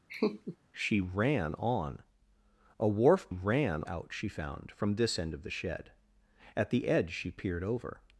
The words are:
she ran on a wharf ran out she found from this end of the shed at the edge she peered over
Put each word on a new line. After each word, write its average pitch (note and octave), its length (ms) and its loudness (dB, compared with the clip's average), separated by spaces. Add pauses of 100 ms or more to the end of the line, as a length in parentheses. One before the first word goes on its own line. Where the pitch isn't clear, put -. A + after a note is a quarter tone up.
(760)
she - 220 0
ran F#2+ 560 0
on F#2+ 480 -4 (800)
a A2 80 4
wharf B2 420 6
ran F#2+ 600 0
out - 240 -8
she - 160 -6
found - 420 -8
from G#2 240 0
this A2 240 0
end D#2+ 160 -4
of D2 80 -10
the - 80 -10
shed - 400 -6 (640)
at G#2+ 140 0
the - 180 2
edge B2 260 2
she - 180 -6
peered F2 340 -4
over A2+ 380 -4 (180)